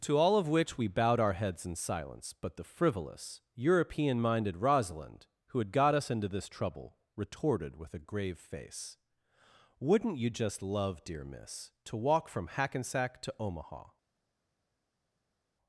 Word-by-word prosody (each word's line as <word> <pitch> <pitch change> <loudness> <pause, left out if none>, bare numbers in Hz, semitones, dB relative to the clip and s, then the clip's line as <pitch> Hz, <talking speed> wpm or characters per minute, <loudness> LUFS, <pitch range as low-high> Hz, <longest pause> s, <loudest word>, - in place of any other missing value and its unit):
To 145 -1 +3
all 175 +7 +7
of 205 -6 +4
which 160 -1 +2
we 115 - +2
bowed 115 +5 +4
our 105 -3 +4
heads 95 -2 -3
in 90 -2 -7
silence 85 - -5
but - - -9
the - - -9
frivolous, - - -2
European 150 -3 +3
minded 115 -5 +2
Rosalind 100 - +1 0.2
who 130 - -3
had 105 -5 -2
got 145 +6 +6
us 145 -2 0
into 105 -4 -1
this 100 0 -5
trouble - - -7 0.2
retorted 70 +1 -2
with 80 0 -15
a 80 -4 -11
grave 95 -5 -4
face: - - -11 0.8
"Wouldn't 200 - +3
you 120 0 0
just 110 -3 -3
love, 95 -4 -3
dear 80 -6 -9
Miss, 70 -1 -11
to - - -8
walk 155 +8 +3
from - - -6
Hackensack 130 -2 -2
to - - -6
Omaha?" 90 -8 -8
115 Hz, 155 wpm, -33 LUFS, 95-145 Hz, 0.8 s, all